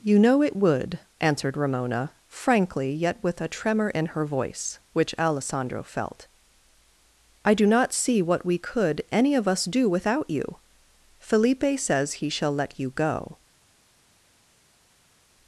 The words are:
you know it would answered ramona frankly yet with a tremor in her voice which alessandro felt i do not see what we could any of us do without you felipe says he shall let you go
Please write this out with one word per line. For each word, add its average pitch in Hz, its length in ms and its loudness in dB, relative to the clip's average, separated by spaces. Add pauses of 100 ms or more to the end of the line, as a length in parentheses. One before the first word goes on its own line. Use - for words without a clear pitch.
you 208 140 6
know 247 240 8
it 294 140 0
would 170 440 0 (200)
answered 143 360 0
ramona 127 580 -2 (140)
frankly 180 640 0
yet 165 300 -4
with 175 180 -4
a 165 80 -6
tremor 214 440 -2
in 160 160 -2
her 156 180 -4
voice - 540 -6 (140)
which 160 260 0
alessandro 135 640 -4
felt - 440 -10 (1200)
i 208 80 6
do 208 140 4
not 233 260 2
see 233 280 0
what 170 240 0
we 175 120 0
could 175 540 -2
any 262 240 2
of 220 120 0
us 185 180 -2
do 247 240 0
without 190 400 -2
you - 280 -4 (600)
felipe 262 580 2
says 143 360 0
he 147 160 -6
shall 151 220 -2
let 143 280 -4
you 135 100 -4
go 156 480 -4 (2000)